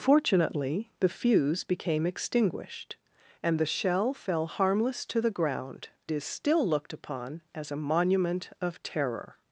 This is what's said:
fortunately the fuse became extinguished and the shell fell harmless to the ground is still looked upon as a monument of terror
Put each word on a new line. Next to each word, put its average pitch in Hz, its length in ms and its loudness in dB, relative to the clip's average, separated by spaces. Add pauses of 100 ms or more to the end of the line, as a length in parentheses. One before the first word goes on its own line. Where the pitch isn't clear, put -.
fortunately 175 880 2 (100)
the 185 100 4
fuse 175 540 2
became 165 440 0
extinguished - 920 -2 (460)
and 165 160 2
the 156 80 2
shell 202 480 0
fell 160 320 -2
harmless 208 580 0
to - 160 -2
the 226 80 0
ground 135 600 -4 (200)
is 151 140 -2
still 294 440 0
looked 151 260 0
upon 139 480 -8 (120)
as 156 160 -8
a 151 140 -4
monument 175 680 2 (100)
of 175 220 -4
terror 127 560 -4 (140)